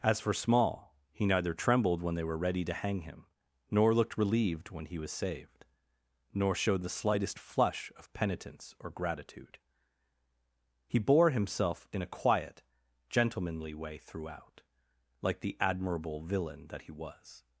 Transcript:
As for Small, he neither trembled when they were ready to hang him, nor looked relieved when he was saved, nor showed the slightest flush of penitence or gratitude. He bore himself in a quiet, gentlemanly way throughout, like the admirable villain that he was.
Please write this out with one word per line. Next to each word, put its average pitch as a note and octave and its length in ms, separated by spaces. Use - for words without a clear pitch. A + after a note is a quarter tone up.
As A2 160
for G#2 140
Small, - 640
he G#2 160
neither F2+ 260
trembled G2 480
when E2+ 140
they E2 80
were D#2+ 140
ready F2+ 280
to F2 80
hang G2+ 280
him, - 260
nor A2 240
looked A2+ 240
relieved G2+ 540
when D#2 160
he F2 100
was D#2 140
saved, - 540
nor G2 220
showed G2 260
the F2+ 80
slightest G#2 480
flush - 580
of - 160
penitence - 680
or - 100
gratitude. D#2+ 680
He - 120
bore D3 300
himself G2+ 640
in G2 80
a F2+ 120
quiet, G2 500
gentlemanly E2 680
way D#2 240
throughout, - 640
like G2 200
the G2+ 180
admirable F2+ 640
villain D#2+ 460
that C#2+ 160
he - 80
was. D#2 520